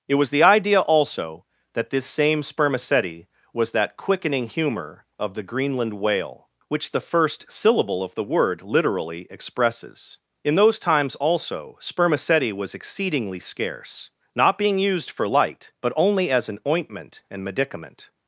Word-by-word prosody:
It 140 - +2
was 145 -2 +3
the 145 +3 +4
idea 205 -1 +7
also, 145 - +1 0.3
that - - -3
this 135 -1 -1
same 150 +2 +2
spermaceti 125 - 0 0.3
was 115 -1 -1
that 105 -2 0
quickening 155 -11 -1
humor 155 +5 -4
of 105 -2 -5
the 110 - -6
Greenland 125 0 -2
Whale 105 +1 -2 0.2
which - - -4
the - - 0
first 160 -3 0
syllable 220 - +2
of 95 - -7
the - - -2
word - - 0
literally 85 +2 -1
expresses. - - -3 0.2
In 145 - +1
those 220 +2 +6
times, 150 - +2
also, 160 +4 -2
spermaceti 160 - +2
was 100 -1 -6
exceedingly 130 - -4
scarce, - - -7 0.3
not - - +5
being 205 -2 +2
used 190 -4 0
for - - -2
light, - - 0
but 120 - 0
only 190 +3 +3
as 125 -3 +2
an 105 -1 -8
ointment 160 +2 -4
and 95 0 -9
medicament. 95 - -6
145 Hz, 150 wpm, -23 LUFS, 105-175 Hz, 0.3 s, idea